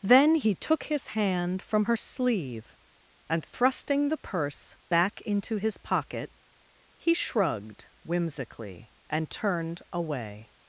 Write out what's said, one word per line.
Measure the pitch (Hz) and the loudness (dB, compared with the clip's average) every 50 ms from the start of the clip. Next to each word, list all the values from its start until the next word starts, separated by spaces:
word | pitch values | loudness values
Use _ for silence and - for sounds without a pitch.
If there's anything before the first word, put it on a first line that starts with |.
| - | 6
Then | 196 247 262 285 302 330 | 6 6 8 8 6 4
he | 311 - 220 185 | 4 4 2 0
took | - - - 311 - - | 0 2 0 0 0 2
his | - 302 285 - | -2 -2 -2 -2
hand | - - 220 208 196 185 180 175 175 185 185 | -4 -2 0 2 2 2 0 0 0 -2 -4
from | - - - 214 208 | -4 0 2 2 4
her | 214 233 | 2 0
sleeve | - - - - - 254 247 240 190 143 131 120 110 - - - _ _ _ _ _ _ _ _ _ _ - | 0 -2 -6 -2 0 2 2 2 0 -2 -4 -6 -8 -8 -12 -20 _ _ _ _ _ _ _ _ _ _ 0
and | 160 165 - | 0 0 0
thrusting | - - - 247 262 254 - - - 277 285 285 285 | -6 0 2 2 2 2 0 -2 0 0 0 2 0
the | 311 | -2
purse | - - - - 175 147 143 - - - - - _ _ _ | -4 -6 -6 -2 -2 -2 -2 -4 -8 -10 -12 -14 _ _ _
back | 170 165 180 208 _ - | 2 2 2 2 _ -6
into | - - 202 202 - - 220 | -4 -2 -2 -2 0 -2 -4
his | 202 180 220 - | -2 0 -2 -4
pocket | - - - 190 160 - _ - 113 131 - - _ _ _ _ _ _ _ _ _ _ _ _ | -4 -4 0 0 0 0 _ -6 -6 -6 -6 -12 _ _ _ _ _ _ _ _ _ _ _ _
he | _ - 320 330 | _ 0 0 2
shrugged | - - - - 226 185 151 120 104 101 110 104 - - - _ _ _ | 2 0 -2 0 2 2 2 0 -4 -6 -12 -16 -16 -20 -20 _ _ _
whimsically | 151 170 175 170 165 - - 123 _ - - 113 101 92 87 113 _ _ _ _ _ | -2 0 0 0 -2 -2 -4 -6 _ -8 -10 -10 -10 -10 -12 -14 _ _ _ _ _
and | 151 160 160 - | -2 -2 -2 -2
turned | - - - 208 180 170 165 165 170 - - _ - | -4 -2 0 0 0 0 -2 -4 -6 -8 -10 _ -6
away. | 175 170 151 147 127 113 104 104 107 113 _ _ _ _ | -4 -2 -2 -4 -4 -4 -8 -10 -12 -16 _ _ _ _